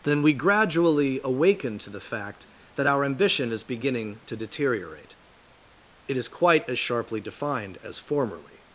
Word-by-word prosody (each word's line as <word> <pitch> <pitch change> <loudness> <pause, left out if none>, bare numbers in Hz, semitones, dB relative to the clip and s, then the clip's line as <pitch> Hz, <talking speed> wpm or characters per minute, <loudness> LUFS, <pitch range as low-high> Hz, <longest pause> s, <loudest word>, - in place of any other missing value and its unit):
Then 145 0 +2
we 155 0 +7
gradually 160 - +3
awaken 135 - +2
to - - -6
the 100 0 -11
fact - - -9 0.3
that 140 0 0
our 140 0 +4
ambition 140 -2 +2
is 110 - -4
beginning 115 -4 -4
to 115 - -7
deteriorate. 120 +3 -4 0.9
It 135 - -2
is 120 - -1
quite 170 -3 +3
as 125 -1 -3
sharply 115 -2 0
defined 110 -6 -6
as - - -8
formerly. 140 -7 -5
135 Hz, 150 wpm, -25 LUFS, 115-150 Hz, 0.9 s, we